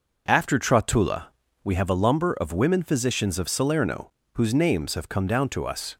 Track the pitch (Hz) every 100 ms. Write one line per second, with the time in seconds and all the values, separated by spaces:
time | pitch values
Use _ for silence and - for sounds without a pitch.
0 | _ _ - 135 - 131 - 120 - 123
1 | 82 65 - _ _ _ 101 92 95 92
2 | 107 151 175 - - 85 143 185 165 143
3 | 127 - 104 87 85 - 139 156 98 -
4 | - _ _ - 113 131 170 92 73 92
5 | - 104 95 120 135 - 64 - -